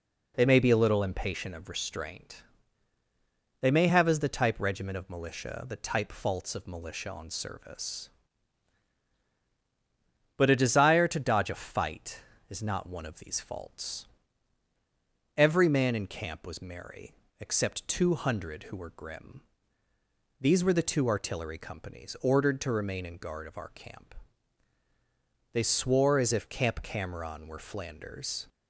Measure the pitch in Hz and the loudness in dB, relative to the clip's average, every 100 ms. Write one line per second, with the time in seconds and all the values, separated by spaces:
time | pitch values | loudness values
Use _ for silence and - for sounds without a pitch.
0 | _ _ _ - 123 131 123 113 113 104 | _ _ _ 2 6 8 8 6 6 4
1 | 98 92 101 87 98 82 - - - - | 2 -2 -4 -4 -8 -10 -10 -8 -8 -8
2 | 78 90 - - _ _ _ _ _ _ | -10 -12 -20 -20 _ _ _ _ _ _
3 | _ _ _ _ _ _ 131 147 175 180 | _ _ _ _ _ _ 2 4 6 6
4 | 165 156 139 - 120 - 101 98 98 95 | 4 2 -2 0 0 2 -2 -2 -6 -6
5 | 90 87 82 - - - 127 - - 113 | -8 -10 -8 -8 -10 -8 -10 -10 -4 -4
6 | 104 - 107 92 - 101 - 87 82 - | -4 -6 -4 -4 -6 -10 -10 -10 -10 -10
7 | 98 87 82 - - - - - - - | -10 -10 -10 -10 -10 -12 -16 -12 -10 -10
8 | - _ _ _ _ _ _ _ _ _ | -14 _ _ _ _ _ _ _ _ _
9 | _ _ _ _ _ _ _ _ _ _ | _ _ _ _ _ _ _ _ _ _
10 | _ _ _ - 135 127 127 143 147 165 | _ _ _ 4 6 6 6 8 8 8
11 | 170 160 135 107 98 90 - - 80 80 | 4 0 2 2 2 -6 -4 -2 -2 -6
12 | - - - _ _ 98 107 95 90 87 | -14 -18 -20 _ _ -8 -4 -4 -6 -10
13 | 78 - - - - - 50 - - - | -10 -12 -10 -10 -8 -12 -12 -12 -12 -12
14 | - _ _ _ _ _ _ _ _ _ | -14 _ _ _ _ _ _ _ _ _
15 | _ _ _ - 151 170 175 139 127 113 | _ _ _ 4 6 8 6 6 2 0
16 | 98 - 92 80 90 82 90 87 - - | -4 -8 -10 -10 -12 -12 -12 -12 -14 -16
17 | - _ _ _ - - 110 - - - | -18 _ _ _ -4 -2 -2 -4 -8 0
18 | 180 156 135 110 85 76 - 95 85 - | 2 2 0 -2 -6 -10 -10 -12 -12 -12
19 | 80 80 - - _ _ _ _ _ _ | -12 -12 -14 -20 _ _ _ _ _ _
20 | _ _ _ _ 131 180 180 170 - 156 | _ _ _ _ 4 4 4 2 2 0
21 | 123 104 - 85 80 80 - 78 - - | 2 0 -2 -6 -6 -10 -12 -12 -12 -14
22 | - - 131 135 143 135 135 110 101 95 | -14 -2 4 4 4 0 -2 -2 -2 -4
23 | 87 85 85 78 78 - 78 - - - | -6 -10 -10 -8 -10 -12 -14 -16 -18 -18
24 | - - - _ _ _ _ _ _ _ | -16 -16 -18 _ _ _ _ _ _ _
25 | _ _ _ _ _ 120 113 - 127 131 | _ _ _ _ _ -2 0 -2 2 4
26 | 139 143 120 110 - - 120 - - 110 | 6 4 2 0 -4 -2 -2 -2 -8 -6
27 | 92 87 80 78 78 78 - 101 87 78 | -6 -6 -8 -10 -12 -14 -10 -10 -10 -12
28 | - - - - - _ | -14 -10 -8 -8 -10 _